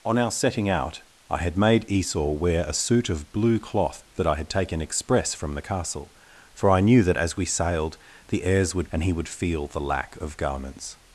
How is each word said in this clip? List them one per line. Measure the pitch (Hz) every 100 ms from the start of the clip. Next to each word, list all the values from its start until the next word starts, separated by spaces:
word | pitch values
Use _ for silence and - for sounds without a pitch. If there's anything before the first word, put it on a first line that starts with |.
On | 110 117
our | 117
setting | - 131 120 101
out | 87 65 - - _ -
I | 76
had | 85 85
made | 107 113 -
Esau | 98 90 - 73
wear | 76 87 85 78
a |
suit | - - 120 120
of | 80 76
blue | 107 117 113
cloth | - 107 78 - -
that | -
I | 85
had | 73 76
taken | 95 92 82
express | 78 - - 123 -
from | - 78
the | 73
castle, | - 98 82 73 - - - - -
for | - 101
I | 92
knew | 101 127
that | 90 73
as | 82 -
we |
sailed | 90 - 85 85 80 - - - -
the | 104
airs | 90 95 92
would | 90 80
and | 80
he | 90
would | 82 78
feel | - 90 80 71
the | 78
lack | 71 69 - -
of | 78 73
garments. | 73 67 67 65 - - _